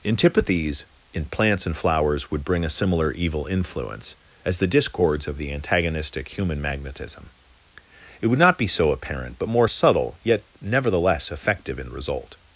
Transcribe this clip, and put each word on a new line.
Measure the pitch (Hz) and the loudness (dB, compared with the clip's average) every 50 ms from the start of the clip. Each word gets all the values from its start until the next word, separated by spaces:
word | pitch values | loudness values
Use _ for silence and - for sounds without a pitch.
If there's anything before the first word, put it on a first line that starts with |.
| - | 0
Antipathies | 101 113 - - 170 - - - - 92 85 78 76 71 - - _ - - _ _ - | 2 4 6 4 6 6 4 2 2 0 0 0 -2 -4 -6 -10 _ -20 -20 _ _ -6
in | 90 76 | -6 -6
plants | - - - 110 107 101 92 - | -4 -2 0 2 2 2 0 -2
and | 85 80 | -4 -6
flowers | - - 90 80 80 76 76 73 71 - - | -2 0 0 2 2 2 0 0 -2 -4 -4
would | 80 76 73 | -6 -6 -2
bring | - 90 85 85 | -2 -2 0 0
a | 80 | 2
similar | - - 101 95 87 82 80 76 | 2 2 2 2 2 2 0 -2
evil | - 80 87 82 76 76 71 | -2 -2 -4 -2 -2 -4 -4
influence, | 78 95 92 90 - - 73 62 50 53 55 - - - _ _ _ _ _ - | -2 -2 -2 -2 -4 -4 -8 -8 -8 -10 -8 -10 -10 -10 _ _ _ _ _ -4
as | - 92 - | -2 0 0
the | 95 | 0
discords | 90 107 143 139 - - - 90 80 76 73 - | 4 4 4 2 2 2 2 2 2 2 0 -4
of | 76 71 | -6 -6
the | 73 76 71 | -6 -6 -6
antagonistic | 71 71 73 - 95 87 85 82 80 78 78 - - 69 65 - | -6 -8 -2 0 0 2 2 0 -2 -2 -4 -4 -6 -6 -10 -8
human | - - 98 87 78 71 | -6 -4 -2 -2 -2 -4
magnetism. | 73 71 71 69 69 69 67 - - - - - - - - _ _ _ _ _ _ - _ - _ _ - - - - - - | -4 -6 -6 -6 -8 -12 -12 -12 -12 -12 -12 -16 -16 -20 -20 _ _ _ _ _ _ -20 _ -20 _ _ -20 -20 -20 -20 -12 -2
It | - | 0
would | 113 123 135 | 2 4 6
not | 170 185 175 | 6 4 4
be | - 117 | 2 0
so | 98 - - 85 76 | 0 2 4 4 2
apparent, | 69 67 - - 73 65 64 62 62 - | 2 0 -4 -8 -8 -8 -8 -10 -6 -6
but | 92 107 | -4 0
more | 113 120 117 | 2 2 4
subtle, | 107 - - - 151 104 78 64 57 - - | 4 4 6 6 6 6 4 0 -2 -6 -6
yet | - 113 113 104 - _ _ - | 0 0 0 0 0 _ _ -12
nevertheless | - 101 120 135 131 117 95 87 85 95 85 71 - - | -6 -2 -2 0 0 2 0 2 2 2 2 2 -2 -6
effective | 85 78 - - 101 - - - 65 65 | -6 -4 -2 -2 -2 -2 -6 -8 -8 -8
in | 65 60 | -10 -10
result. | 60 67 73 - 69 64 - - - _ _ _ _ | -10 -8 -6 -4 -4 -6 -6 -12 -20 _ _ _ _